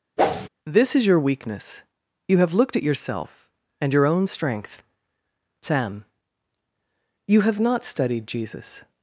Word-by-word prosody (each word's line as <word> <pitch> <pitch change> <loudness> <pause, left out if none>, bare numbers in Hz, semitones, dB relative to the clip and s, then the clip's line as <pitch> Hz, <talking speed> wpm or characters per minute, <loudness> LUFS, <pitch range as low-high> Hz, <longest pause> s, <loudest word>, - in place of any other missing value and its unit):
This 225 - +3
is 265 -5 +4
your 185 -4 +6
weakness: 135 -7 -4 0.5
you 190 - +5
have 180 -2 +3
looked 245 +6 +2
at - - 0
yourself 145 -2 -5 0.3
and 140 -2 -1
your 140 0 +5
own 175 +6 +2
strength; 130 - -5 0.8
sam 110 -9 -3 1.2
you 210 0 +6
have 220 0 0
not 240 +1 +1
studied 120 -5 -3
Jesus 115 -2 -9
155 Hz, 125 wpm, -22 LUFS, 125-205 Hz, 1.2 s, your